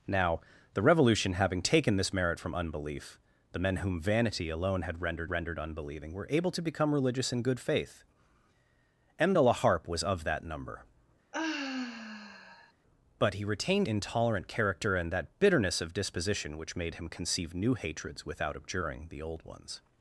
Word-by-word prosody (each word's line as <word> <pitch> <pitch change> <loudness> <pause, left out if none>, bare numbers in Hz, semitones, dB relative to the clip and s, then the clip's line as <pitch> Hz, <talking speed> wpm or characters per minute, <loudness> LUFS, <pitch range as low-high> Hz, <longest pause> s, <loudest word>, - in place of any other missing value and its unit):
Now, 90 -4 +2 0.3
the - - 0
Revolution 120 - +6
having 95 -1 +1
taken 135 - +5
this 95 0 +1
merit 85 -3 +1
from - - -7
unbelief, 75 -5 -6 0.3
the - - -6
men 95 +1 +1
whom 90 -3 -3
vanity 105 -3 +1
alone 90 +3 -1
had 85 0 -6
rendered 85 -1 -4
rendered 85 -2 -3
unbelieving 75 0 -9
were 100 +1 -8
able 170 +6 +2
to 180 - -3
become 155 -2 +1
religious 130 -2 +1
in 120 -1 -1
good 130 0 +1
faith. - - -2 1.2
"M. - - +5
de - - +6
La - - +7
Harpe - - +3
was 85 0 0
of 95 -3 -1
that 80 +1 -2
number; 75 -6 -10 2.3
but - - +3
he 105 +1 -6
retained 180 - +1
intolerant 110 - 0
character 95 - +1
and 85 -2 -2
that 90 - -4
bitterness 175 - +5
of 85 -2 -6
disposition 95 -5 -2
which 80 - -9
made 85 -2 -4
him 85 - -9
conceive 90 -1 -2
new 110 +9 +2
hatreds 105 - -7
without - - -4
abjuring 80 -4 -6
the 75 -2 -12
old 80 0 -8
ones. - - -12
90 Hz, 165 wpm, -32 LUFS, 85-110 Hz, 2.3 s, La